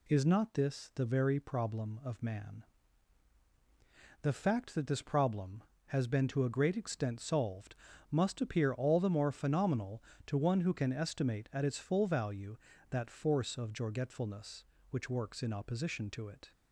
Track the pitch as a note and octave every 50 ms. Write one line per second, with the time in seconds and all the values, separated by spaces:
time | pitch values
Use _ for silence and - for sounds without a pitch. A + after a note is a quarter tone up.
0 | _ - D3+ C#3+ C3+ D#3+ F3+ G#3 A3 - - C#3+ C#3 C#3+ - - - - _ -
1 | C3 A2+ B2+ C3+ C3 C3+ C#3 C#3+ - - - B2 A#2 G#2+ A2 A2 A2 G#2+ G#2+ A#2
2 | C#3+ B2+ A2+ - A#2 A#2 A2 G#2 G#2 G2+ G2+ A2 - _ _ _ _ _ _ _
3 | _ _ _ _ _ _ _ _ _ _ _ _ _ _ _ _ _ _ _ -
4 | - - - _ - D3 C3 - - G3 A3 A#3+ - - - D#3+ C#3+ - C#3+ -
5 | - - - D3 C#3 B2 G#2+ G#2 F#2 F#2 G2 A2 - _ _ _ _ - - C3+
6 | B2+ A#2 C3+ C#3 C3+ C3 - C#3+ C3 B2 A#2 B2+ C#3+ D#3+ F#3 A3+ - - - _
7 | D3 B2+ A2+ A2+ - - E3 D3+ B2 G2+ F#2 F#2+ - - - - - - - -
8 | - _ D3 D#3 F3+ F#3+ - - C4+ - - F3 D3+ C3+ A#2+ A2+ B2+ D3 D#3+ F3
9 | F#3 G3 F3 D3 C#3+ D3 C3 - - C#3 C#3+ E3+ G3+ F#3+ C#3+ A2+ G2+ F#2+ G#2 A#2
10 | - - - - - - D3 C#3 C#3+ F3 F#3 F#3+ E3+ F#3 F3 - C#3+ B2+ B2+ C#3
11 | D#3+ - - - D3 B2 A2 G#2 G#2+ - - C#3 C#3 C#3+ - - - - F#3 G3
12 | G#3+ G3 E3+ B2+ A2 G#2 G2+ G2 G2 G2 A2 - - - - - - _ - B2+
13 | A#2 - - - - D#3 D3+ C#3 A#2 - - B2+ A#2+ A2 G#2+ - A#2+ A2 G#2+ B2+
14 | B2+ - - - B2+ G#2 G2 G#2 G#2+ - - - - - _ _ - - - B2
15 | - - B2 B2 A2+ G2+ - - B2+ A#2 A2 G2+ G2 - A#2+ A2+ D3+ E3+ - -
16 | A2 G2+ - - A2 G2+ G2+ - - - _ _ _ _